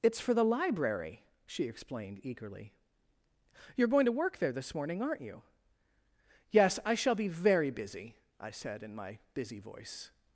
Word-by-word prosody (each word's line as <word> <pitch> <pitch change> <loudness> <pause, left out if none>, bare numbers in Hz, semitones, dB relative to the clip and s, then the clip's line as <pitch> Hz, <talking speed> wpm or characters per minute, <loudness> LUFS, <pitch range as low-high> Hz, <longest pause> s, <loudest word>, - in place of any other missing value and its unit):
"It's 230 0 +4
for 245 - +2
the 230 -1 +5
library," 240 +12 0 0.2
she - - -4
explained 100 -7 -10
eagerly. 110 -4 -11 1.0
"You're 240 -1 +4
going 280 +3 +6
to 240 - +5
work 330 +10 -1
there - - 0
this 135 +1 -8
morning, 165 +5 -4
aren't 300 +4 -2
you?" - - -13 1.1
"Yes, 195 -3 +7
I 225 +2 +3
shall 240 +2 +3
be 215 -1 -1
very 175 -3 +4
busy," 110 -2 -10 0.2
I - - -10
said 105 +1 -9
in 110 -1 -13
my 100 0 -11
busy 115 -5 -7
voice. 100 - -13
170 Hz, 160 wpm, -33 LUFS, -, 1.1 s, Yes